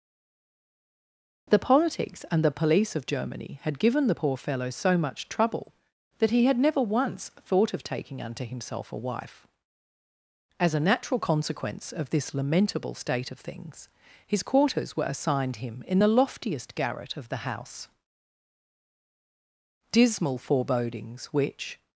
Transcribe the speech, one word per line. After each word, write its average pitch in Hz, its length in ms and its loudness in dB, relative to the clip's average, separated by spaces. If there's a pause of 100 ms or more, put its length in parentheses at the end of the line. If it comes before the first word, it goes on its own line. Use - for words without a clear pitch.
(1500)
The 202 100 6
politics - 720 2
and 160 140 2
the 151 60 6
police 165 440 2
of 139 120 -2
Germany 131 560 -6
had 147 160 -4
given 254 280 4
the 190 80 4
poor 139 240 0
fellow 127 360 -4
so 185 260 2
much 147 300 -2
trouble, - 460 -2 (440)
that 220 140 2
he 240 140 6
had 262 120 4
never 285 240 2
once 202 480 -2 (120)
thought 196 320 2
of 147 100 -8
taking 123 380 -6
unto 117 240 -6
himself 113 460 -8
a 123 60 -6
wife. - 480 -8 (1120)
As 170 140 4
a 151 60 0
natural 196 400 0
consequence - 720 -2
of 151 180 -6
this - 240 -2
lamentable 139 600 0
state 127 400 -4
of 131 80 -16
things, - 500 -14 (360)
his - 180 -2
quarters 262 520 2
were - 100 0
assigned 135 500 -2
him 117 300 -8
in 185 140 4
the 208 100 6
loftiest 220 680 0
garret 120 400 -4
of 123 140 -10
the 131 80 -4
house. 117 500 -8 (2000)
Dismal 214 480 4
forebodings, 120 880 -2
which - 540 -2 (160)